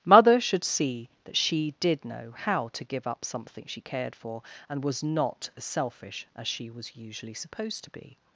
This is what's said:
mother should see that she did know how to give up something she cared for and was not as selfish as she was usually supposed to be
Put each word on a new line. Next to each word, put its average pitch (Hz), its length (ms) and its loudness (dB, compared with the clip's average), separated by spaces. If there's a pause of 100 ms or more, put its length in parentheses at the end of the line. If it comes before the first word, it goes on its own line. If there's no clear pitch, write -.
mother 226 340 12
should 190 240 0
see 123 460 -2 (160)
that - 120 -4
she 156 420 0
did 165 240 2
know 117 320 -10
how 147 380 -2
to - 100 -10
give 127 220 -6
up 120 180 -4
something - 440 -10
she - 140 -12
cared 127 340 -6
for 113 260 -10 (260)
and 143 160 -6
was 139 200 -2
not 151 520 -2
as 120 100 -14
selfish - 680 -6
as 113 120 -8
she 117 240 -8
was 113 240 -14
usually 110 400 -12
supposed - 480 -10
to - 80 -20
be - 260 -16 (180)